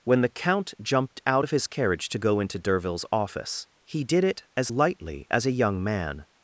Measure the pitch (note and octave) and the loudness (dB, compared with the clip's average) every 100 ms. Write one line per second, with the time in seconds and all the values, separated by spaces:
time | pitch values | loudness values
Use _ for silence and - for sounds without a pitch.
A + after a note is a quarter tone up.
0 | - B2+ B2 - F3 G3 G3 - G#2+ C3+ | 4 4 4 0 0 0 -2 -8 0 0
1 | C3 - - C3 D3 D3 - - A2+ E2+ | 0 -4 0 0 2 0 -2 0 0 0
2 | - - G#2+ G#2 G2 F#2+ G2 F#2+ F2+ F2 | -2 -2 2 2 0 -2 0 0 0 -4
3 | - A2 G2+ - - - - _ - D#3 | -2 -2 -2 -6 -8 -8 -10 _ -8 -6
4 | C3 E3+ F#3 - _ - B2+ A#2+ D#3 F#3+ | 0 2 2 -2 _ -4 -2 2 0 0
5 | E2 C#2+ - A#2+ B2+ B2+ A2 F#2+ G2 G#2 | -8 -10 -2 0 0 2 2 2 0 -2
6 | D#2+ C#2+ - _ | -2 -6 -14 _